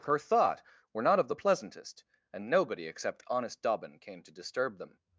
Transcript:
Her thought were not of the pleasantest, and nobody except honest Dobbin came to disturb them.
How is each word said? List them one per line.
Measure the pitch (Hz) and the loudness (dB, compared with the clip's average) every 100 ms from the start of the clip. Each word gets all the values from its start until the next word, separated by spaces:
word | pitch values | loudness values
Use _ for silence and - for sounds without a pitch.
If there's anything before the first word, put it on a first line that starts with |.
Her | - 147 | 0 -2
thought | - 226 139 73 _ - _ | 2 4 4 0 _ -20 _
were | 107 | 0
not | 135 196 | 4 4
of | 127 | 2
the | |
pleasantest, | 170 202 185 98 - - - _ _ _ | 0 2 2 -2 -14 -16 -20 _ _ _
and | 95 104 | -12 0
nobody | 175 147 90 80 | 2 2 -4 -8
except | - 107 - - | -6 -6 -6 -4
honest | 123 113 - | -4 -4 -4
Dobbin | 120 101 82 73 | -2 -2 -4 -16
came | - 90 | -16 -16
to | 85 | -18
disturb | 82 - 127 131 92 | -16 -8 -4 -4 -4
them. | 78 _ _ | -16 _ _